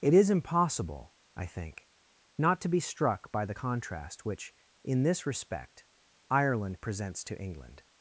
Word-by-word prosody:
"It 140 - +5
is 200 +2 +10
impossible, 160 - +1 0.2
I 90 - -6
think, 85 -3 -11 0.5
not 175 +5 +5
to 185 - -1
be 180 +1 +4
struck 135 - -1
by 105 0 -1
the 105 0 -6
contrast 120 +2 -5
which, - - -6 0.3
in 130 -1 +2
this 175 +4 +2
respect, 140 -5 -6 0.4
Ireland 125 -9 +2
presents 105 -4 -5
to - - -8
England. 85 -10 -12
125 Hz, 150 wpm, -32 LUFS, 95-160 Hz, 0.5 s, is